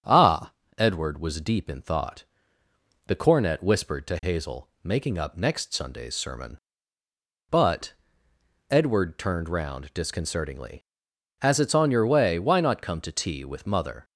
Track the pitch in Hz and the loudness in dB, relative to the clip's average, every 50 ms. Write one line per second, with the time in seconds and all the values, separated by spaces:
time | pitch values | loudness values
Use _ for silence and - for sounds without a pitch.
0 | _ - 123 175 165 98 82 - - - _ _ _ _ _ - 110 113 92 80 | _ 6 6 8 8 8 4 2 -4 -12 _ _ _ _ _ 2 2 2 2 0
1 | 78 78 73 73 82 80 76 80 76 - 113 101 - - 78 - - - 82 78 | -4 -4 -4 -4 -4 -4 -4 -4 -2 0 -2 0 -2 -6 -10 -10 -6 -2 -2 -2
2 | - - - - - _ _ _ _ _ _ _ _ _ _ _ _ _ _ _ | -2 -4 -10 -16 -20 _ _ _ _ _ _ _ _ _ _ _ _ _ _ _
3 | _ - 95 - - 160 165 147 107 85 78 - 90 95 107 - - - 78 71 | _ -4 -4 2 4 4 4 6 4 0 -2 -2 2 2 2 2 2 -6 -8 -8
4 | 78 - 90 87 - 90 85 80 - - 60 62 - _ _ _ _ 82 104 139 | -4 -6 -6 -4 -2 -2 -2 -2 -4 -6 -12 -12 -14 _ _ _ _ -4 -4 -2
5 | - 147 101 85 73 71 - 85 95 143 160 - - _ - - 73 67 64 60 | -2 -2 -4 -4 -6 -6 -6 -4 -2 -2 -2 -4 -8 _ -6 -6 -6 -8 -10 -12
6 | 60 60 - - - - 65 60 62 60 - - _ _ _ _ _ _ _ _ | -12 -8 -8 -8 -8 -8 -8 -10 -12 -12 -14 -18 _ _ _ _ _ _ _ _
7 | _ _ _ _ _ _ _ _ _ _ - 170 147 87 80 - - - _ _ | _ _ _ _ _ _ _ _ _ _ 2 4 4 4 2 0 -8 -16 _ _
8 | _ _ _ _ _ _ _ _ _ _ _ _ _ _ 139 147 160 139 110 101 | _ _ _ _ _ _ _ _ _ _ _ _ _ _ 4 4 4 4 2 2
9 | 92 82 80 - - 98 90 85 82 80 87 85 78 71 67 65 73 76 _ - | 2 0 -4 -6 -4 -2 -2 -2 -2 -2 -2 -2 -2 -4 -6 -10 -12 -10 _ -6
10 | 80 - - 90 80 - - 85 76 69 67 69 62 - - - _ _ _ _ | -6 -4 -4 -6 -6 -4 -4 -4 -4 -4 -8 -12 -12 -14 -14 -18 _ _ _ _
11 | _ _ _ _ _ _ _ _ - 135 139 151 147 - - 156 156 147 127 117 | _ _ _ _ _ _ _ _ 2 2 4 4 2 2 4 2 4 4 4 2
12 | 110 117 147 147 123 92 85 87 92 139 180 185 165 139 113 - - - 87 82 | 4 4 4 4 4 4 2 0 2 2 2 2 2 2 0 -2 -4 -6 -6 -6
13 | - 82 - - - 92 76 69 67 69 69 - - 98 101 92 78 69 57 62 | -6 -8 -8 -6 -4 -4 -6 -6 -8 -10 -10 -10 -4 -2 -2 -2 -2 -4 -10 -14
14 | - _ _ | -18 _ _